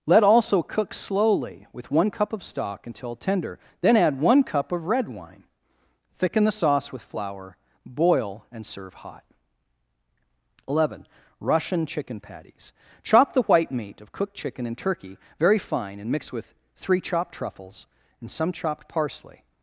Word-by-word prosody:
Let 195 +7 +8
also 205 -3 +6
cook 215 +4 -3
slowly 210 +2 0
with 125 - -13
one 165 +7 +4
cup 210 0 -2
of 210 -5 -5
stock 100 +3 -6
until 120 +1 -8
tender; 190 +7 -3 0.2
then 235 - +6
add 150 -11 +4
one 245 - +6
cup 145 - -2
of 170 -2 -3
red 250 +5 +1
wine. - - -14 0.7
Thicken 210 +4 +2
the 215 - +3
sauce 145 -10 +1
with 125 -5 -9
flour, 95 -2 -8 0.3
boil 120 - +1
and 115 -2 -11
serve 95 -2 -6
hot. - - -16 1.4
Eleven. 155 +1 0 0.3
Russian 165 +1 +1
Chicken 140 -8 -6
Patties. - - -18 0.3
Chop 230 +5 +6
the 255 - +4
white 165 -7 +4
meat 110 -6 -7
of 105 - -19
cooked 200 0 -5
chicken 125 -10 -6
and 115 0 -6
turkey 125 - -4 0.2
very 205 +7 +5
fine 100 - -5
and 110 - -6
mix 150 - -2
with - - -8 0.2
three 185 - +1
chopped 175 -1 -2
truffles 95 0 -10 0.3
and 115 - -11
some 160 +3 -1
chopped 155 -3 -5
parsley. 155 - -5
160 Hz, 160 wpm, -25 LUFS, 120-200 Hz, 1.4 s, Let